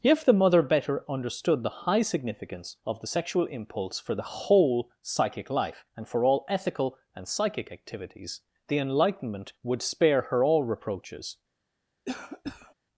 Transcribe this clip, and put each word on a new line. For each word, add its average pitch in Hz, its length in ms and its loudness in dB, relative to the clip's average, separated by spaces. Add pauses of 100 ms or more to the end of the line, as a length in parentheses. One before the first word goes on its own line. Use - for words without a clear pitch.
If 311 220 4
the 247 100 6
mother 185 280 6
better 143 500 0
understood 131 520 -2
the - 200 -6
high 208 200 2
significance 113 800 -6
of 117 160 -4
the - 60 -12
sexual 170 420 -2
impulse 107 520 -8
for - 160 -4
the 98 140 -6
whole 139 640 4 (100)
psychic - 480 -2
life 123 380 -4 (100)
and 113 100 -10
for 117 160 -2
all 135 280 2
ethical 135 480 -2 (160)
and 92 120 -14
psychic - 460 -4
activities, - 680 -12 (260)
the 147 80 -2
enlightenment 135 880 -2
would 120 180 -2
spare 147 420 2
her 127 220 2
all 151 200 4
reproaches. - 760 -6 (1600)